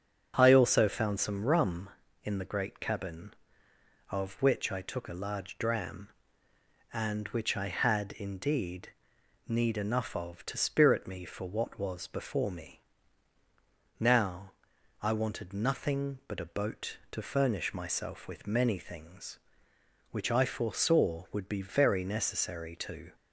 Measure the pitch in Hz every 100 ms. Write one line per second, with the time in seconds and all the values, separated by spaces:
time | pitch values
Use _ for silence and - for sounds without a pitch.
0 | _ _ _ - 127 135 123 - 107 -
1 | 107 101 - 101 110 165 110 85 98 -
2 | _ _ - 101 90 101 95 - - 104
3 | 90 82 95 - _ _ _ _ _ _
4 | _ 98 95 - 135 120 - 95 92 127
5 | - 90 101 104 95 - 113 113 87 87
6 | 101 _ _ _ _ _ _ _ _ 117
7 | 110 104 101 117 - - 98 - 123 107
8 | 101 - 101 95 143 151 87 90 - _
9 | _ _ _ _ - 113 117 107 101 123
10 | 117 92 85 87 - - - - 147 117
11 | - 92 90 - 92 104 113 - 98 87
12 | - 95 - 139 117 90 80 - _ _
13 | _ _ _ _ _ _ _ _ _ _
14 | 117 123 98 85 98 _ _ _ _ _
15 | 107 110 110 104 92 98 120 131 - 139
16 | 139 135 - 101 90 - 104 - - -
17 | - - - 139 135 98 - 95 87 -
18 | 90 92 - 90 - 113 123 95 - 85
19 | 82 92 - - _ _ _ _ _ _
20 | _ 113 - 117 131 - 113 - - 165
21 | 95 82 - 104 98 101 95 - 135 98
22 | 92 110 - - - 85 82 82 - 82
23 | 82 - _